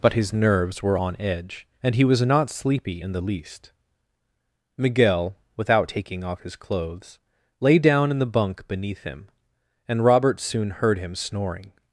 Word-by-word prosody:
But 115 Hz, -1 st, +5 dB
his 110 Hz, -3 st, -1 dB
nerves 100 Hz, -4 st, +1 dB
were 100 Hz, -1 st, +1 dB
on 90 Hz, -1 st, -3 dB
edge, 95 Hz, -2 st, -6 dB, 0.2 s
and 125 Hz, -2 st, +1 dB
he 135 Hz, +2 st, +5 dB
was 130 Hz, -1 st, +4 dB
not 140 Hz, +2 st, +3 dB
sleepy 110 Hz, -11 st, -3 dB
in 95 Hz, +2 st, -8 dB
the 90 Hz, -, -4 dB
least. 95 Hz, -4 st, -8 dB, 1.0 s
Miguel, 110 Hz, -9 st, +2 dB, 0.2 s
without 110 Hz, 0 st, +2 dB
taking 95 Hz, -2 st, -7 dB
off 90 Hz, 0 st, -7 dB
his 90 Hz, -, -12 dB
clothes, 85 Hz, 0 st, -8 dB, 0.4 s
lay 145 Hz, +6 st, +7 dB
down 145 Hz, -3 st, +4 dB
in 140 Hz, -, -1 dB
the 130 Hz, -, +1 dB
bunk 110 Hz, -5 st, -2 dB
beneath 100 Hz, -1 st, -7 dB
him, -, -, -11 dB, 0.6 s
and 115 Hz, -1 st, -1 dB
Robert 125 Hz, +2 st, +5 dB
soon 110 Hz, -3 st, -3 dB
heard 105 Hz, +1 st, 0 dB
him 90 Hz, 0 st, -9 dB
snoring. 95 Hz, 0 st, -6 dB
100 Hz, 165 wpm, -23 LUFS, 95-125 Hz, 1.0 s, lay